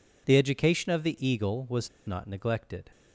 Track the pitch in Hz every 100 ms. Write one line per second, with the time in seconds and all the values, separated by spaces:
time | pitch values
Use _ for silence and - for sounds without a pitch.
0 | _ _ - 135 139 135 156 170 - 170
1 | 160 131 131 117 101 117 127 120 - -
2 | - 90 - 95 117 110 - 90 - -
3 | -